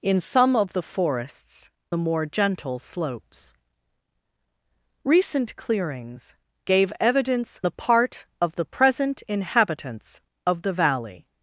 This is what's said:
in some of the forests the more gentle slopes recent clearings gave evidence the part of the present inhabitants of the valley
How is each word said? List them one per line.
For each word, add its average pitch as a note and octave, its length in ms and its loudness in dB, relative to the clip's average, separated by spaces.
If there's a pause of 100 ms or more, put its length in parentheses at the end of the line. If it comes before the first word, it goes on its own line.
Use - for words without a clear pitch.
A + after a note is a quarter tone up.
in F#3+ 180 2
some B3+ 360 2
of G#3 180 0
the F#3 80 0
forests - 880 -6 (200)
the E3+ 80 -2
more E3 280 -2
gentle E3+ 520 -2
slopes - 760 -8 (1500)
recent C#4+ 520 2
clearings C#3 800 -4 (300)
gave F#3+ 340 4
evidence B3 640 0
the F3+ 80 0
part - 540 0 (160)
of E3+ 160 0
the E3+ 80 -2
present C4+ 640 0
inhabitants F#3 920 -2 (260)
of F3 180 0
the G3 100 -2
valley C3+ 560 -2 (140)